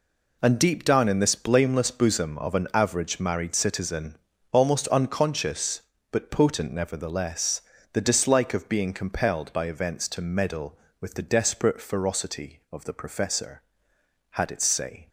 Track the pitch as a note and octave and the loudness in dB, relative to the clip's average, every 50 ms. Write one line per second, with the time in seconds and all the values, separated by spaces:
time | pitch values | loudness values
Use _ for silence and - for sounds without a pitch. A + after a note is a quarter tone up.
0 | _ _ _ _ _ _ _ _ - B2 B2 A#2 D#3+ F3+ D#3 - - - C#3 C3+ | _ _ _ _ _ _ _ _ 4 4 6 6 4 2 2 0 2 4 4 6
1 | A#2+ G#2+ G2 G2 G2+ - - - _ A2+ A#2+ B2+ C3+ C3 C3 B2+ A#2+ - - - | 6 4 4 2 2 2 0 -2 _ 4 6 6 6 6 2 0 0 -2 0 2
2 | A#2+ A#2 G#2 - E2+ D2+ D2+ D2 - A2 - F#2 F2+ - - A2 G#2+ F#2 F2+ F2 | 2 2 4 2 -4 -4 -4 -6 -6 -2 0 0 -2 2 2 2 2 2 0 -4
3 | E2 - - - F#2 F2+ F2 E2+ F2 E2+ - - - G#2 - - F#2 - F2 D#2 | -4 -4 -4 -4 -2 -2 0 -2 -4 -2 -2 -2 -2 -2 -2 -2 -6 -4 -6 -6
4 | D#2 D#2 D#2+ _ _ _ _ _ _ _ - B2+ C3 C#3 C#3+ C3 - - B2+ C3 | -6 -8 -14 _ _ _ _ _ _ _ 4 4 4 4 2 -2 0 2 2 2
5 | C3 B2 - - D3+ D#3 C#3+ - - D#2 D2+ - - - - - _ _ _ _ | 2 0 0 0 0 0 0 -4 -4 -4 -4 -4 -6 -6 -6 -8 _ _ _ _
6 | _ _ - A2+ - _ - - D3+ D3 - - D#2+ C2 C2 E2+ E2+ - - D#2 | _ _ -4 -4 -4 _ 2 4 4 4 4 -2 -6 -4 -4 -6 -6 -6 -8 -8
7 | E2+ D#2+ E2+ F#2 F#2 E2+ E2+ - - - - - _ _ _ _ _ _ - A2+ | -8 -6 -4 -4 -4 -4 -6 -6 -4 -4 -4 -6 _ _ _ _ _ _ -4 0
8 | G2 A#2+ A#2+ - - C3+ C3+ C3 B2 - - G2 - - A2+ G#2 F#2+ F#2 F#2 - | 2 2 2 2 4 4 4 4 4 0 -4 -6 -4 -2 -2 -2 -2 -4 -4 -6
9 | G2+ F#2+ - - B2+ A2 F2+ D#2+ D2 - _ E2 E2 E2+ D#2+ C#2+ F#2 F2 D#2+ A1+ | -6 -6 -2 0 0 2 0 0 -6 -4 _ -4 -4 -4 -4 -4 -4 -4 -4 -6
10 | - - - - F2 E2+ F2 G2 G2 F2+ E2 D#2 D2 C#2 - _ _ _ _ _ | -8 -8 -6 -6 -6 -4 -2 -2 -2 -2 -4 -6 -8 -10 -12 _ _ _ _ _
11 | - F#2 - - F2 - A#2+ A2+ A2 - - - - A2 - - - - - G2 | -14 -8 -8 -8 -2 2 2 2 2 0 -2 0 0 0 0 -2 -8 -6 -4 -2
12 | F#2 F#2+ F#2+ - - - - - D2+ D2 D#2+ _ _ _ - D2+ - - - - | -2 -2 -2 -4 -6 -6 -10 -10 -12 -14 -16 _ _ _ -16 -12 -10 -10 -10 -10
13 | - D2+ - - G2+ F#2+ - - - - - - _ _ _ _ _ _ _ _ | -12 -10 -4 -4 -4 -2 -2 -6 -6 -8 -16 -20 _ _ _ _ _ _ _ _
14 | _ _ _ _ _ _ - - F2 D2 C#2+ - - - - - C2+ B1+ - - | _ _ _ _ _ _ -4 -4 -4 -4 -4 -4 -2 -2 0 -2 -4 -8 -12 -18
15 | E2 _ | -20 _